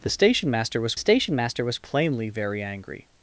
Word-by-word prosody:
The - - -3
station 205 - +4
master 115 -1 -1
was 115 0 -1
station 215 - +3
master 120 0 -2
was 120 0 -2
plainly 140 -7 -2
very 105 -1 -5
angry. 100 -1 -10
120 Hz, 185 wpm, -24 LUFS, 110-150 Hz, -, station